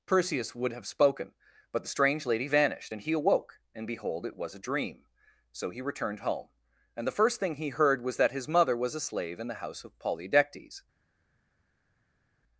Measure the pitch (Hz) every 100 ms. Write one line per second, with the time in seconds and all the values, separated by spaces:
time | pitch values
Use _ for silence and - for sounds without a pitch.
0 | - 190 175 143 110 123 123 117 101 -
1 | 143 135 - _ _ _ _ 117 - -
2 | 139 151 131 113 135 147 143 90 - 107
3 | 123 160 151 139 - - _ 113 110 117
4 | 98 82 104 - 85 98 117 143 107 -
5 | _ _ _ _ _ - 95 110 131 -
6 | 113 104 123 80 - _ _ _ _ -
7 | 117 - 226 - 185 139 151 127 147 135
8 | 123 123 123 135 127 170 147 120 123 117
9 | - 104 85 87 120 107 80 82 113 _
10 | 107 85 95 143 143 - 57 - _ _
11 | _ _ _ _ _ _ _ _ _ _
12 | _ _ _ _ _